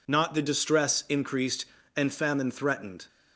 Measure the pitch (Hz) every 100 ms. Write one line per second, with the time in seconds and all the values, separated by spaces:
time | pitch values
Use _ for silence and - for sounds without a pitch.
0 | - 147 160 151 143 139 - 156 143 -
1 | - 143 135 135 127 - - - _ -
2 | 139 - 151 143 131 - 143 135 101 90
3 | - _ _